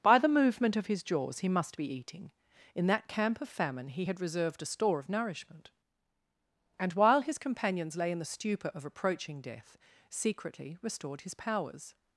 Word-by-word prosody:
By 225 Hz, +4 st, +11 dB
the 310 Hz, -, +5 dB
movement 250 Hz, -7 st, +5 dB
of 210 Hz, -3 st, -1 dB
his 205 Hz, -5 st, -1 dB
jaws 160 Hz, -8 st, -2 dB
he 190 Hz, -, 0 dB
must 175 Hz, -3 st, 0 dB
be 150 Hz, -, -4 dB
eating; 140 Hz, +8 st, -10 dB, 0.4 s
in 175 Hz, 0 st, 0 dB
that 205 Hz, +3 st, +3 dB
camp 220 Hz, +4 st, 0 dB
of 295 Hz, -, -6 dB
famine 135 Hz, -8 st, -3 dB
he 180 Hz, +7 st, -4 dB
had 185 Hz, 0 st, -3 dB
reserved 170 Hz, -2 st, -2 dB
a -, -, -7 dB
store 200 Hz, 0 st, +2 dB
of 140 Hz, -, -11 dB
nourishment; 185 Hz, -6 st, -5 dB, 1.1 s
and 185 Hz, -1 st, -1 dB
while 220 Hz, +9 st, +8 dB
his 315 Hz, +1 st, -3 dB
companions 190 Hz, -, -2 dB
lay 175 Hz, 0 st, 0 dB
in 175 Hz, -, -3 dB
the -, -, -5 dB
stupor 205 Hz, +6 st, -3 dB
of 145 Hz, -, -9 dB
approaching 155 Hz, -2 st, -3 dB
death, 115 Hz, -3 st, -13 dB, 0.3 s
secretly 170 Hz, -7 st, -4 dB
restored 150 Hz, -10 st, -6 dB
his 185 Hz, -, -9 dB
powers. 210 Hz, -9 st, -4 dB
185 Hz, 180 wpm, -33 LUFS, 160-215 Hz, 1.1 s, By